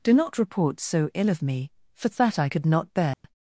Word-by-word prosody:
Do 230 Hz, -, +5 dB
not 290 Hz, -1 st, +4 dB
report 180 Hz, -9 st, 0 dB
so 155 Hz, -3 st, 0 dB
ill 195 Hz, +4 st, +1 dB
of 170 Hz, -6 st, -2 dB
me, 135 Hz, 0 st, -3 dB, 0.2 s
for 240 Hz, -, -2 dB
THAT 230 Hz, -6 st, +2 dB
I 145 Hz, -2 st, +2 dB
could 155 Hz, +3 st, -3 dB
not 165 Hz, +4 st, +2 dB
bear. 155 Hz, -8 st, -2 dB
170 Hz, 225 wpm, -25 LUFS, 150-210 Hz, 0.2 s, Do